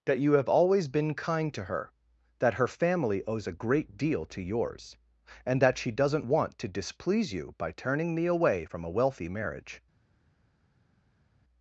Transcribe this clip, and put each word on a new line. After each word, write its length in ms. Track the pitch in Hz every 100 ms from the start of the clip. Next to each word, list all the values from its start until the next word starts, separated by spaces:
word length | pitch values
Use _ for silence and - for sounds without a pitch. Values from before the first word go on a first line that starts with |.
"That 120 | - 131
you 140 | 143
have 160 | 143 131
always 380 | 143 180 196 156
been 260 | 147 156
kind 400 | 147 - 160 156
to 120 | 120
her, 280 | 95 90 - _ _ _ _ _
that 160 | 127
her 100 | - 120
family 560 | - 175 180 123 98
owes 200 | - 110
a 80 | 101
great 440 | 82 113 147 - 101
deal 280 | 156 107
to 160 | 80 -
yours, 560 | 90 113 76 - - - _ _ - -
and 160 | - 131
that 160 | 131 127
she 140 | 127
doesn't 360 | 110 139 151
want 320 | 117 151 110 -
to 100 | 110
displease 640 | 98 - - 170 214 180
you 200 | 92 69 -
by 160 | 82
turning 420 | - 123 143 170
me 100 | 165
away 400 | 170 175 165 95
from 220 | 80 87
a 60 | 82
wealthy 400 | 98 135 131 85
marriage." 520 | 98 98 69 - - _ _ _ _ _ _ _ _ _ _ _ _ _ _ _ _ _ _